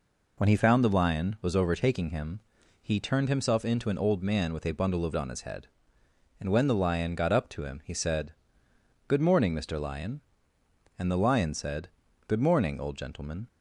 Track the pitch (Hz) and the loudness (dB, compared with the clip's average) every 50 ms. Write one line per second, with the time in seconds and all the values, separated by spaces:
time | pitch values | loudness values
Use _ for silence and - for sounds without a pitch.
0 | _ _ _ _ _ _ _ - 101 104 107 98 - 113 120 127 123 110 98 95 | _ _ _ _ _ _ _ 0 4 4 4 6 6 4 6 6 4 4 4 4
1 | 87 85 80 78 85 98 107 - - 87 82 95 92 87 87 - - 131 127 - | 4 2 2 0 -2 -2 -4 -4 -4 0 2 2 2 2 0 2 2 0 0 0
2 | 87 80 82 78 76 78 90 107 _ _ _ _ _ _ _ _ _ - 107 101 | -4 -4 -4 -6 -6 -6 -8 -10 _ _ _ _ _ _ _ _ _ -2 -2 -2
3 | - - 135 135 139 131 139 135 - - 113 110 - 113 117 120 - 110 95 - | 0 -2 -2 0 0 0 -2 0 2 0 0 0 2 0 -2 0 0 -2 -2 0
4 | 92 107 104 90 90 98 107 104 87 80 80 78 - 85 80 - 95 95 90 85 | 0 0 0 0 0 0 0 0 0 -2 -4 -2 -4 -4 -2 0 0 0 0 0
5 | 85 80 78 80 71 64 60 - - - 50 50 - - _ _ _ _ _ _ | -2 0 -2 -2 -4 -4 -8 -10 -10 -10 -10 -10 -12 -18 _ _ _ _ _ _
6 | _ _ _ _ _ _ _ _ 101 95 98 117 143 143 120 101 92 87 85 85 | _ _ _ _ _ _ _ _ -2 0 2 2 4 2 2 2 2 2 0 0
7 | 85 85 85 82 85 82 101 127 - - - - 76 67 67 76 - - 87 - | 0 -2 -2 0 0 2 2 2 0 -2 -10 -8 -8 -8 -10 -10 -10 -8 -8 -4
8 | - 85 80 78 76 73 - _ _ _ _ _ _ _ _ _ _ _ _ _ | -2 0 0 0 -2 -6 -12 _ _ _ _ _ _ _ _ _ _ _ _ _
9 | _ _ 139 139 151 170 185 175 117 87 80 78 76 - 82 76 73 71 69 71 | _ _ 0 2 4 4 4 4 4 2 0 -2 -4 -4 -6 -6 -4 -6 -6 -6
10 | 78 101 135 147 _ _ _ _ _ _ _ _ _ _ _ _ _ _ _ - | -8 -8 -8 -10 _ _ _ _ _ _ _ _ _ _ _ _ _ _ _ -4
11 | 92 90 90 90 98 120 135 123 90 78 76 - - 76 71 78 80 - _ _ | -2 0 2 2 2 2 4 2 2 0 -2 -4 -6 -4 -6 -6 -8 -10 _ _
12 | _ _ _ _ _ - 107 110 131 160 175 151 101 76 71 67 69 71 71 - | _ _ _ _ _ -4 -2 2 4 4 4 4 2 0 -2 -4 -6 -6 -6 -6
13 | 69 67 71 - 71 73 76 90 117 - _ _ | -10 -10 -10 -10 -10 -8 -8 -8 -10 -12 _ _